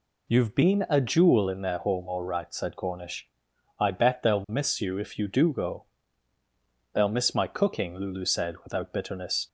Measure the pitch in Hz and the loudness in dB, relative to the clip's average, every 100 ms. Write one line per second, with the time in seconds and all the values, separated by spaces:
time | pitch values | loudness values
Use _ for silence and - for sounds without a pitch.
0 | _ _ _ 120 117 - 170 202 - 147 | _ _ _ 2 4 2 4 2 2 0
1 | 123 160 180 117 95 95 95 90 107 92 | 2 6 6 6 2 -2 -2 -2 0 -2
2 | 90 90 90 87 85 - 90 - 92 90 | -2 -4 -2 -4 -4 -6 -6 -4 -6 -6
3 | 87 - - _ _ _ _ _ 101 92 | -10 -12 -14 _ _ _ _ _ -2 4
4 | 123 127 113 104 101 120 139 - 95 95 | 2 4 0 0 -2 -4 -2 -2 -2 -4
5 | 107 - 104 127 165 123 90 95 _ _ | -6 -4 -2 2 2 2 -4 -6 _ _
6 | _ _ _ _ _ _ _ _ _ 113 | _ _ _ _ _ _ _ _ _ 0
7 | 101 113 - - 95 - - - 90 90 | 0 2 0 0 -2 0 -2 0 -6 -6
8 | 98 95 92 - 85 85 - 95 87 101 | -8 -4 -2 -2 -4 -6 -8 -6 -4 -6
9 | - 92 90 - - | -6 -8 -6 -6 -6